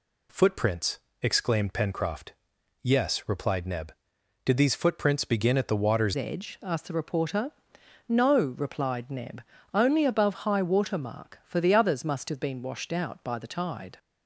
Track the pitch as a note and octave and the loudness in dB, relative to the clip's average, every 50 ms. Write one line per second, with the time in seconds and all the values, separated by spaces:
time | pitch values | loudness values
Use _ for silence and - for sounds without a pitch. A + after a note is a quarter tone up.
0 | _ _ _ _ _ _ - - F#3 G3 - - - G#2 F2 E2+ - - - - | _ _ _ _ _ _ 2 4 4 4 4 2 0 0 0 0 -4 -6 -6 -8
1 | _ _ _ _ - A#2 - - - - A2+ G#2+ G#2 G2 _ - G#2+ G2+ F#2 - | _ _ _ _ -2 0 0 0 2 2 2 2 2 0 _ -2 -2 -2 0 -2
2 | G2 E2+ D#2 - - - - _ _ _ _ _ _ _ _ _ - B2 C3 C3 | -4 -4 -4 -8 -12 -18 -20 _ _ _ _ _ _ _ _ _ 0 2 2 2
3 | G2+ E2 - - - - G#2 - - A2+ F#2+ F#2 F2 F#2 F2+ E2 D#2+ D#2 - _ | 2 0 -4 -6 -2 -4 -4 -2 0 0 0 0 -2 -4 -4 -4 -6 -10 -14 _
4 | _ _ _ _ _ _ _ _ _ - B2+ B2+ C#3+ C3+ - - - E3+ E3+ - | _ _ _ _ _ _ _ _ _ 0 2 4 2 2 2 0 0 -2 -2 2
5 | - D3 C#3+ C#3+ - _ A#2+ G#2 G#2 A#2+ C3 C#3 B2+ - A2 G#2 G#2 G#2 A2 A2+ | 0 2 2 2 0 _ 0 2 2 2 2 2 0 0 0 2 2 2 2 2
6 | A2+ G2+ F2+ C#3+ A#2 - C3 E3+ - - - _ - F#3+ E3+ E3 - - D#3+ E3 | 2 0 0 -2 -4 -4 -6 -8 -8 -12 -16 _ -6 -4 -4 -4 -4 -4 -4 -4
7 | D3+ - - E3 E3 D#3 - G#3 A#3 D4+ _ _ _ _ - - _ - - - | -4 -2 -2 -2 0 0 0 -2 -2 -2 _ _ _ _ -20 -20 _ -20 -20 -20
8 | _ - A#3 A#3 B3 C4+ D4 C4 D#3+ C3 B2 C3+ C#3+ C3 - - C#3+ C3 B2+ B2 | _ 0 2 2 4 4 4 4 2 0 -2 -4 -6 -4 -2 -2 -2 -2 -2 -4
9 | A#2+ C3 C#3 B2+ A#2 - - - - _ - - _ _ - G3 A#3 C4 D4 D#4+ | -6 -6 -8 -8 -8 -8 -12 -14 -16 _ -20 -20 _ _ 2 2 4 4 4 4
10 | D4+ C4+ G#3 A3+ G#3 G#3 F#3+ - - G#3+ G3+ G3 F#3+ E3+ F#3 G3 G3+ - G3+ E3 | 2 2 2 2 2 2 0 -2 -2 0 0 0 2 2 2 2 2 0 -4 -4
11 | C3+ A#2+ A2 - - _ - - _ _ - F3 E3 F3+ G3 A3 A3+ G3 D3+ B2+ | -4 -6 -10 -12 -16 _ -20 -20 _ _ -2 2 4 6 4 6 4 4 0 -2
12 | - D#3 C#3+ B2+ - - D#3 B2+ D3+ C#3 C3 B2+ A#2+ C3 C3 - - - D#3+ F3 | -2 -4 -4 -4 -4 -8 -6 -4 -4 -4 -4 -6 -8 -8 -8 -8 -6 -4 -4 -4
13 | F3 A#2+ - - _ B2+ A#2+ A2+ A2+ - - F3 F3+ F3 B2+ G2 F#2+ F#2 - - | -4 -4 -8 -8 _ -6 -6 -6 -6 -8 -6 -6 -4 -4 -6 -8 -10 -14 -16 -20
14 | _ _ _ _ _ | _ _ _ _ _